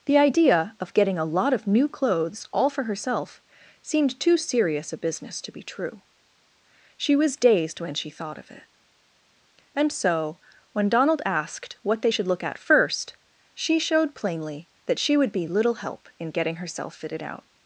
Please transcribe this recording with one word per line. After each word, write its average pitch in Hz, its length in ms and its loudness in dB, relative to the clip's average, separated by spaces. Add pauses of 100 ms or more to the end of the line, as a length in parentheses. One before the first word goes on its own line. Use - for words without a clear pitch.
The 285 120 4
idea 277 600 4
of - 160 -8
getting 196 240 4
a 160 60 0
lot 185 280 0
of 214 140 -2
new 226 200 4
clothes 185 640 -2
all 254 200 0
for 269 120 -6
herself 214 560 -6 (440)
seemed 294 360 0
too 339 160 4
serious 170 560 -2
a 156 60 -8
business - 440 -6
to - 100 -14
be - 100 -14
true. - 400 -10 (960)
She - 180 2
was 285 200 0
dazed 190 440 4
when 156 140 -8
she 151 160 -8
thought 156 300 -10
of - 100 -20
it; - 140 -20 (1120)
and 294 160 2
so, 165 480 -2 (340)
when 208 160 0
Donald 277 340 4
asked - 600 -4
what 220 180 0
they 233 100 2
should 202 200 -2
look 175 160 0
at 151 120 -6
first, - 600 0 (360)
she - 240 -2
showed 320 380 0
plainly 160 540 -6 (160)
that 170 140 0
she 294 180 2
would 269 160 2
be 175 140 -2
little 220 280 0
help - 340 -10 (100)
in 165 100 -8
getting 165 280 -4
herself - 380 -10
fitted 156 280 -10
out. - 240 -12 (180)